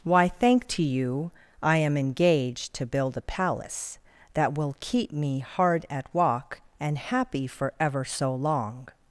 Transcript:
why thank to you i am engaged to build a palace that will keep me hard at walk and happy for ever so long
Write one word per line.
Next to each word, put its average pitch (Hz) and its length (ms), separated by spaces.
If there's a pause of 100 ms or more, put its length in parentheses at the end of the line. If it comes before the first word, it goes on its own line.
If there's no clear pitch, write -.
why 175 240
thank 240 420
to - 140
you 131 480 (300)
i 156 160
am 147 200
engaged 135 760
to 139 100
build 131 320
a 123 40
palace - 800 (340)
that 147 220
will 147 240
keep - 320
me 143 280
hard 170 500
at 135 240
walk 143 480 (180)
and 147 180
happy 139 500
for - 320
ever 139 260
so 131 280
long 127 540 (240)